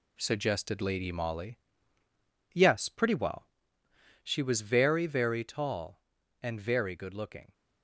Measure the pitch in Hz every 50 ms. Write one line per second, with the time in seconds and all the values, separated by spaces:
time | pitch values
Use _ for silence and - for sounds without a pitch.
0 | _ _ _ - - - 117 107 - 113 104 - - - 107 98 101 98 95 95
1 | 92 90 87 87 82 82 82 82 90 110 117 _ _ _ _ _ _ _ _ _
2 | _ _ _ _ _ _ _ _ _ _ _ 175 185 170 117 - - - _ -
3 | 226 226 220 127 107 85 - - - _ _ _ _ _ _ _ _ _ _ _
4 | _ - - _ _ - - - 139 127 123 110 107 104 123 120 131 147 160 165
5 | 170 165 139 131 120 117 117 117 113 - - - 147 143 117 87 80 80 - _
6 | _ _ _ _ _ _ _ _ - 120 117 107 98 117 120 127 107 95 90 87
7 | 98 92 98 104 107 - - - - - _ _ _ _ _ _